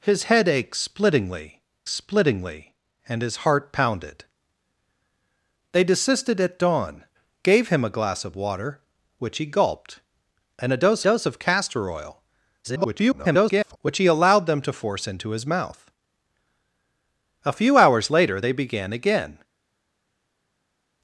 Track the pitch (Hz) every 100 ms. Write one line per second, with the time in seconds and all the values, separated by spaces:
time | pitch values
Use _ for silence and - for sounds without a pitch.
0 | - 196 - 226 180 135 - - - -
1 | 208 147 95 87 76 _ _ _ - -
2 | - 208 151 98 90 78 - _ _ _
3 | - 117 120 - 165 143 139 - 123 98
4 | 76 - - _ _ _ _ _ _ _
5 | _ _ _ _ _ _ _ 175 180 185
6 | - 262 - 196 180 - 175 156 82 73
7 | _ _ _ _ - 214 226 156 110 113
8 | 107 92 101 85 101 92 123 143 _ _
9 | _ _ 117 - 151 190 139 76 - -
10 | _ _ _ _ _ - 123 127 185 220
11 | 190 226 151 - - 185 190 127 95 80
12 | 76 - _ _ _ _ - 160 190 202
13 | 220 262 185 156 214 196 - - - -
14 | 185 156 180 208 165 147 143 - 110 98
15 | - 92 110 110 131 175 113 - _ _
16 | _ _ _ _ _ _ _ _ _ _
17 | _ _ _ _ - - 226 277 175 113
18 | - 156 170 98 117 127 127 107 95 120
19 | 196 208 78 78 _ _ _ _ _ _
20 | _ _ _ _ _ _ _ _ _ _